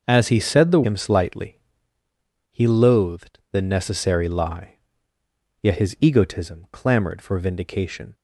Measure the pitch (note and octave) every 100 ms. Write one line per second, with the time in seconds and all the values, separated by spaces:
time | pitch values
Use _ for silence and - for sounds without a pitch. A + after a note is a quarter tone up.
0 | - B2 A2+ A2+ - D3 E3+ F3 A2 G2+
1 | - G2 F2+ - - _ _ _ _ _
2 | _ _ _ _ _ - A#2 A2+ A#2+ A#2+
3 | F2+ F2 - _ _ G2 F#2+ F#2+ - F2
4 | - F2 E2+ E2+ E2 F2 F2+ _ _ _
5 | _ _ _ _ _ _ G#2+ F#2 G2 -
6 | D#3+ B2+ F#2+ - F2 E2 F2 - C3 A#2+
7 | F2+ E2+ - F#2+ F#2 F2+ F2 - F2+ -
8 | - -